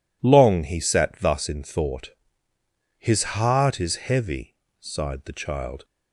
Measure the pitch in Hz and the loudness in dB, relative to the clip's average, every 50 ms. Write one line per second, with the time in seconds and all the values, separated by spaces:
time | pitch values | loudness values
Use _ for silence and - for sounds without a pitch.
0 | _ _ _ _ - 127 135 143 131 113 95 87 78 71 92 82 - - - 90 | _ _ _ _ 4 6 8 8 8 8 6 2 -2 -4 -6 -4 -4 0 2 2
1 | 78 - - - 98 80 76 73 - - 78 73 73 - - 90 78 69 65 65 | 2 0 -2 -2 0 0 0 0 -4 -8 -8 -10 -10 -6 -4 -4 -4 -4 -6 -8
2 | - - _ _ _ _ _ _ _ _ _ _ _ _ _ _ _ _ _ _ | -14 -18 _ _ _ _ _ _ _ _ _ _ _ _ _ _ _ _ _ _
3 | - - 110 - - - - 101 113 120 127 135 139 139 - - 90 82 - - | -2 0 0 0 0 -6 -4 -2 0 2 2 2 2 0 0 -2 -6 -6 -6 -8
4 | - - 123 131 117 87 71 65 - _ _ _ _ _ _ _ - - - - | -4 -2 -2 -2 -2 -4 -6 -8 -8 _ _ _ _ _ _ _ -18 -12 -8 -6
5 | 76 71 67 67 - - 76 - - - 73 69 64 62 65 - - _ _ _ | -6 -6 -6 -8 -10 -14 -14 -10 -8 -6 -6 -6 -6 -8 -10 -12 -16 _ _ _
6 | _ _ | _ _